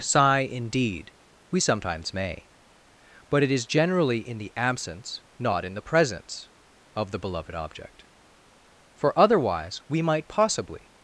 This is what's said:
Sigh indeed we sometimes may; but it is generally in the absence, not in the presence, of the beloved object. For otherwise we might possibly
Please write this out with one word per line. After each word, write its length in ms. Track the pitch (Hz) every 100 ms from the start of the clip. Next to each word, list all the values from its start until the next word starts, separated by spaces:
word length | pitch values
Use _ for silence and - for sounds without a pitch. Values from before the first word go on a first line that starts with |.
Sigh 380 | - 147 139 135
indeed 720 | 135 123 117 131 120 87 - - _ - _
we 80 | 180
sometimes 540 | 156 107 95 82 85
may; 360 | 95 95 78 - _ _ _ _ - - - -
but 140 | 143
it 80 | 139
is 160 | 131
generally 540 | 117 151 170 185 143 117
in 180 | 107 113
the 160 | 104
absence, 680 | - 123 127 - 82 - - - -
not 280 | 123 90
in 80 | 92
the 80 | 101
presence, 680 | - 160 147 87 - - - _ _ _ _
of 160 | 110 101
the 80 | 101
beloved 340 | 95 87 80
object. 520 | 85 78 - - - - _ _ _ _ _ _ _ _
For 220 | - 147 156
otherwise 640 | 214 220 113 82 80 - -
we 120 | 156
might 280 | 165 156 -
possibly 600 | - 214 - 92 80 - -